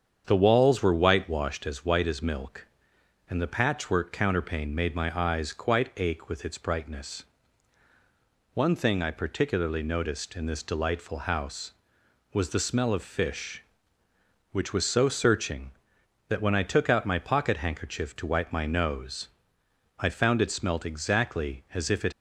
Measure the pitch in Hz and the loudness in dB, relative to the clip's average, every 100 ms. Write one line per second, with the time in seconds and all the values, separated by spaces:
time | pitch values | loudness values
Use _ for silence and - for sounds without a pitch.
0 | _ _ - 101 101 117 135 120 98 85 | _ _ 0 6 8 8 6 6 4 6
1 | 90 95 90 78 71 - 80 69 87 87 | 6 6 2 -2 -2 -4 -8 -6 0 2
2 | 85 73 82 71 65 - - _ _ _ | 2 -2 -4 -4 -8 -16 -20 _ _ _
3 | _ _ _ 90 85 - 127 143 - 90 | _ _ _ -4 -2 0 0 0 0 0
4 | 82 - 101 92 78 80 73 76 87 82 | 0 0 2 2 0 -4 -2 -2 -2 0
5 | 82 82 85 82 76 - - 117 131 - | -2 0 0 0 -4 -4 0 0 0 -2
6 | 90 80 - 85 82 - - 82 76 71 | -2 -2 -8 -8 -8 -6 -4 -4 -4 -12
7 | 71 - - _ _ _ _ _ _ _ | -12 -14 -18 _ _ _ _ _ _ _
8 | _ _ _ _ _ - 151 170 117 98 | _ _ _ _ _ 0 0 2 2 2
9 | 80 78 82 - 143 95 82 80 78 85 | -2 -2 -6 -2 0 0 0 -2 -2 -2
10 | 82 73 - 90 80 78 - 80 80 85 | -2 -4 -8 -6 -6 -6 -4 -2 0 -2
11 | - 73 - 82 69 - - _ _ _ | -6 -8 -2 -4 -4 -10 -14 _ _ _
12 | _ _ _ 104 87 98 - 120 123 98 | _ _ _ -2 0 -2 0 0 0 -2
13 | - - 78 - - - _ _ _ _ | -2 -2 -2 -4 -12 -14 _ _ _ _
14 | _ _ _ _ _ 98 90 95 - 120 | _ _ _ _ _ -4 0 -2 0 2
15 | 131 - 127 107 - 69 67 - _ _ | 2 4 4 4 0 -8 -10 -18 _ _
16 | _ _ _ 107 104 101 92 151 139 117 | _ _ _ 0 2 2 4 2 4 2
17 | 98 87 - 139 131 104 85 78 76 - | 2 -2 0 0 0 -2 -2 -6 -8 -8
18 | 78 - 80 82 85 82 78 85 82 69 | -8 -6 -2 0 0 -2 0 2 0 -2
19 | 65 - - _ _ _ _ _ _ - | -8 -12 -14 _ _ _ _ _ _ -4
20 | 92 - 117 117 98 - 95 82 85 78 | -4 2 2 2 0 0 -2 -2 -4 -6
21 | - 104 120 85 73 69 _ 92 80 101 | 0 0 0 -4 -6 -8 _ -6 -2 0
22 | 90 - | -2 -4